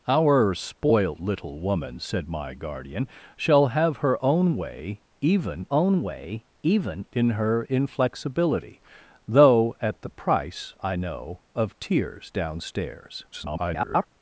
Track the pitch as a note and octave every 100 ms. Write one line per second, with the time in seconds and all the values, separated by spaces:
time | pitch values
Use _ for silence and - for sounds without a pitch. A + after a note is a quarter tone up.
0 | - C#3 D#3 C#3 G#2+ F2+ - - A2 A2
1 | F#2 D2+ F#2+ G2 D2 C#2+ F#2 F#2+ C2+ B1
2 | - G2 D2+ D#2+ C2+ C2+ D#2+ C#2 C2+ E2
3 | C3+ - - - - D3 C#3 C3 E3 C#3
4 | C#3 B2 - E3 F3+ A#2 C#2+ B1 E2 G#2+
5 | _ _ D3+ G3 A2+ D#2 F#2 C#3+ F#3 F#3
6 | G2 C2+ D#2 A2 _ _ D3+ G#3+ B2+ E2
7 | - B2 A#2+ G#2+ A2 A#2 A#2 C3 C3+ -
8 | B2+ - D3 C3 E3+ B2+ G#2 G2+ _ -
9 | - - - A#2 C#3+ A#2 A2+ - G#2+ -
10 | - - - A#2 C#2+ - - - F#2+ F2+
11 | F2+ C#2 C2+ F2 _ - A2 _ - E3+
12 | F2 F#2+ - G2+ E2 D#2+ - - D#2 C#2
13 | - - - - - - F2 E2+ - -
14 | - _